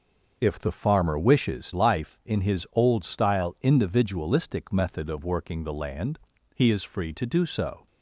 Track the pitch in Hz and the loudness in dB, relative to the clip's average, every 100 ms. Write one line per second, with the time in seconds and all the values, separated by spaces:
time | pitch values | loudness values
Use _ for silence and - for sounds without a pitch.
0 | _ _ _ _ 107 - 107 - 107 101 | _ _ _ _ -2 0 -6 -2 2 2
1 | 85 76 95 143 - - - 90 117 87 | 2 2 4 4 2 -8 -8 0 2 2
2 | 78 _ - 107 95 95 - - 123 117 | -6 _ -4 -2 0 -2 -2 2 2 2
3 | - - 107 101 87 - 131 143 98 107 | -4 -2 0 2 -2 -2 2 4 4 2
4 | 110 92 78 147 - 92 - 95 87 - | 0 -2 -2 -2 -2 -8 -2 -2 0 -4
5 | 78 78 85 87 - 82 78 73 73 69 | -6 -6 -4 -4 -4 -8 -6 -6 -6 -6
6 | 117 156 _ _ _ - 120 104 - - | -6 -6 _ _ _ 0 2 2 -4 -8
7 | 82 80 123 170 175 - 76 - _ _ | -8 -6 -2 -2 -2 -4 -6 -8 _ _